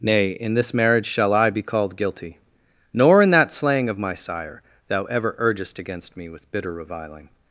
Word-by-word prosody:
Nay, 105 Hz, -3 st, +2 dB
in 110 Hz, +3 st, -5 dB
this 120 Hz, 0 st, -1 dB
marriage 115 Hz, -2 st, +3 dB
shall 100 Hz, -2 st, 0 dB
I 110 Hz, +2 st, +4 dB
be 105 Hz, +1 st, -4 dB
called 100 Hz, -3 st, -3 dB
guilty, 90 Hz, -4 st, -7 dB, 0.5 s
nor 160 Hz, -, +7 dB
in 200 Hz, -2 st, +5 dB
that 160 Hz, -2 st, +5 dB
slaying 140 Hz, -4 st, 0 dB
of 105 Hz, -, -5 dB
my 95 Hz, -3 st, -5 dB
sire -, -, -10 dB, 0.2 s
thou 95 Hz, 0 st, -2 dB
ever 115 Hz, -2 st, -3 dB
urgest 110 Hz, -5 st, -2 dB
against 90 Hz, -2 st, -11 dB
me 85 Hz, -2 st, -13 dB
with 80 Hz, -2 st, -19 dB
bitter 95 Hz, -4 st, -6 dB
reviling. 80 Hz, -2 st, -13 dB
105 Hz, 190 wpm, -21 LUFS, 90-115 Hz, 0.5 s, nor